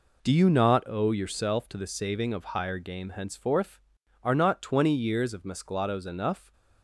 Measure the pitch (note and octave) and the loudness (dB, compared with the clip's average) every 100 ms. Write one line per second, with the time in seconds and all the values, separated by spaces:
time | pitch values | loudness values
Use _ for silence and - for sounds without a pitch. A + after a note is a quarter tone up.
0 | _ _ - D3+ F#3 D3 A#2 B2 - A2 | _ _ 2 4 6 6 6 4 2 0
1 | G#2+ G#2+ F#2 - G#2+ A2 - G2+ F#2+ - | 0 0 -4 -4 -2 -2 -4 -10 -8 -6
2 | G2+ G2+ A#2+ G2+ - F#2+ F#2 F#2 F2+ F#2 | -4 -2 -2 -4 -6 -6 -4 -6 -8 -10
3 | F#2+ F#2+ G2 - B2 D#3 G3 - _ _ | -10 -10 -10 -6 -2 -2 -2 -12 _ _
4 | _ _ A#2+ C3+ F3 - - C3+ D#3 C#3+ | _ _ 0 2 2 0 -2 2 2 2
5 | A2+ A2 B2 G#2 F#2+ F2+ - F#2+ G2+ G2 | 0 0 -2 -6 -10 -12 -6 -4 -2 -4
6 | F2+ F2 A#2 G3 - _ _ _ | -6 -4 -4 -4 -12 _ _ _